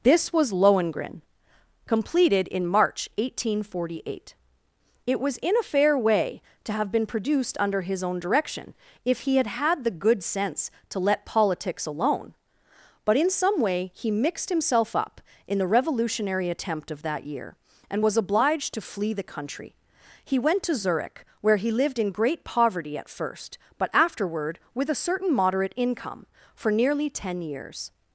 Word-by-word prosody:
This 305 +9 +5
was 310 -8 +3
"Lohengrin," 190 -3 +3 0.6
completed 225 - +3
in 185 -1 -2
March, 205 +5 +3
eighteen 220 -2 -1
forty 175 -5 -6
eight. 160 - -10 0.7
It 255 +1 +1
was 275 -2 -1
in 365 - 0
a - - 0
fair 295 -6 +4
way 220 -3 +2 0.2
to 215 - -4
have 215 -2 -2
been 225 -1 +2
produced 245 +4 -1
under 200 -1 +1
his 185 0 -4
own 180 0 -3
direction 285 - -1 0.3
if 250 -1 +1
he 270 -1 +1
had 260 -5 +3
had 290 +6 0
the 230 - +1
good 200 +3 +2
sense 195 -3 -2 0.2
to 190 - -3
let 205 +2 +1
politics 200 -4 +1
alone; 165 - -1 0.7
but 215 +3 +4
in 330 +6 +4
some 375 -2 +2
way 185 -3 0
he 220 -2 -3
mixed 310 - -1
himself 245 -10 +2
up - - -2 0.3
in 200 - 0
the 190 - +1
revolutionary 225 - +1
attempt 165 -3 -5
of 150 - -11
that 155 -2 -4
year, 140 -4 -9 0.3
and 210 +2 0
was 215 0 +3
obliged 245 - +2
to 220 - -7
flee 210 +2 -3
the 195 -3 -7
country. 145 -2 -10 0.5
He 270 - 0
went 320 +9 +2
to 335 - +1
Zurich, 185 - -2 0.2
where 215 +1 +5
he 225 +3 -1
lived 260 +2 +1
in 210 -3 +1
great 230 - 0
poverty 180 -11 +1
at - - -11
first, - - -8 0.2
but - - 0
afterward 170 - +2 0.2
with 275 +4 -2
a 300 - 0
certain 370 0 0
moderate 190 -4 +2
income, 245 -1 -4 0.3
for 220 - -1
nearly 285 +7 +2
ten 185 -9 -5
years. 145 -5 -8
215 Hz, 170 wpm, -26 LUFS, 185-265 Hz, 0.7 s, This